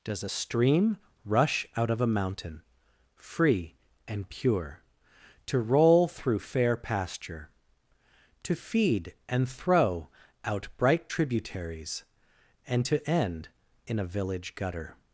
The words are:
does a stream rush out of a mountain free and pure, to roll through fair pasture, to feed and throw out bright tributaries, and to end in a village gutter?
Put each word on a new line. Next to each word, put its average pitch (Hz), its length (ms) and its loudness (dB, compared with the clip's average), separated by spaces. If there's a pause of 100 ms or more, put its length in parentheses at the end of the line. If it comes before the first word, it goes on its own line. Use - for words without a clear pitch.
does 104 200 -6
a 101 60 -8
stream 151 680 2 (280)
rush 113 400 2 (100)
out 117 140 0
of 113 120 -2
a 120 60 2
mountain 95 540 -4 (540)
free 107 600 0 (320)
and 104 220 -6
pure, 90 500 -2 (680)
to 131 140 0
roll 160 480 6
through 113 320 -2
fair 120 360 0
pasture, 90 760 -6 (920)
to - 140 -2
feed 120 580 0 (140)
and 127 200 0
throw 120 600 2 (360)
out 104 240 -4 (100)
bright 143 320 2
tributaries, 90 1000 -4 (600)
and 123 180 0
to - 240 -2
end 98 400 -2 (380)
in 113 120 -2
a 98 60 -2
village 95 500 -4
gutter? 85 400 -6 (180)